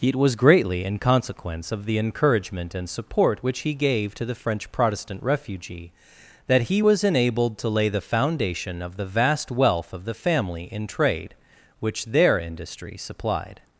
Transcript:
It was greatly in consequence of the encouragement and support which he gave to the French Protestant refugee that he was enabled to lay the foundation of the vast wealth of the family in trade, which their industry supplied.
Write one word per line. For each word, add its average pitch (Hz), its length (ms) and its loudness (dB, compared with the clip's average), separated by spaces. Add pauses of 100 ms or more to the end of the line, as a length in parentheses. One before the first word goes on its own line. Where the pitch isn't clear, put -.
It 123 140 0
was 131 200 4
greatly 107 480 4
in 101 140 -2
consequence 95 720 0
of 101 140 -6
the 107 140 0
encouragement 107 720 0
and 90 160 -6
support 123 540 0
which 127 160 -2
he 151 160 -4
gave 127 400 0
to 123 100 -6
the 120 80 -6
French - 380 -4
Protestant 104 500 -2
refugee 90 720 -6 (560)
that 127 160 4
he 202 220 0
was 214 220 4
enabled 120 560 2
to 117 100 -2
lay 107 180 2
the 98 140 0
foundation 113 800 -2
of 87 160 -8
the 101 80 -4
vast 120 440 0
wealth 117 440 2
of 90 100 -10
the 110 100 -6
family 92 560 -2
in 107 160 -6
trade, 92 480 -2 (460)
which - 260 -4
their 127 320 4
industry 85 600 -8
supplied. 95 640 -6 (180)